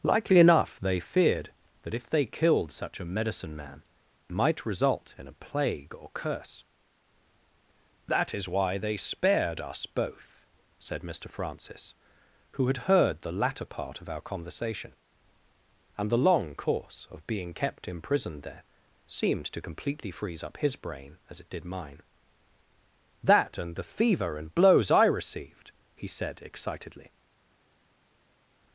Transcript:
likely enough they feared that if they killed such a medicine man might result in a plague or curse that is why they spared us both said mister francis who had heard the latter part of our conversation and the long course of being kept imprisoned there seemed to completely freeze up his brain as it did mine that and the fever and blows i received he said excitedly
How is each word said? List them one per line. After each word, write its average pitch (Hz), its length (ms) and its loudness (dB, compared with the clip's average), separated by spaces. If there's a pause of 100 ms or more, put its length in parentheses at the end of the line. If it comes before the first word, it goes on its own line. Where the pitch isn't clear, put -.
likely 196 360 6
enough 165 400 8
they 95 200 2
feared 107 500 2 (340)
that - 100 -6
if 120 160 -8
they 151 160 2
killed 113 460 2
such - 280 -8
a 87 60 -6
medicine 92 500 -2
man 71 260 -12 (480)
might 120 360 0
result 107 520 0
in 67 100 -12
a 73 40 -14
plague 87 640 -4
or 78 180 -16
curse - 500 -6 (1400)
that - 260 0
is 95 160 -4
why 95 300 0
they 107 180 -2
spared 101 640 0
us 71 280 -8
both - 580 -6 (320)
said 78 240 -8
mister 85 260 -8
francis - 680 -8 (560)
who 127 160 0
had 135 180 -2
heard 135 380 4
the 82 80 -4
latter 120 340 -2
part - 360 -8
of 90 80 -12
our 78 120 -6
conversation 92 720 -8 (1040)
and 104 140 -2
the 117 60 4
long 123 380 2
course - 540 -4
of - 180 -16
being 92 260 -4
kept - 340 -6
imprisoned 87 560 -4
there - 220 -14 (420)
seemed 127 380 -2
to - 160 -8
completely 113 500 -8
freeze 87 320 -6
up - 140 -10
his 143 180 0
brain 71 440 -10 (100)
as - 100 -12
it - 100 -16
did 82 140 -6
mine 82 380 -8 (1200)
that 160 340 4
and 85 200 -6
the - 80 -6
fever 107 520 0
and 80 160 -10
blows 170 380 8
i 196 140 8
received 87 680 -4 (240)
he - 140 -8
said - 320 -4
excitedly - 720 -8 (1600)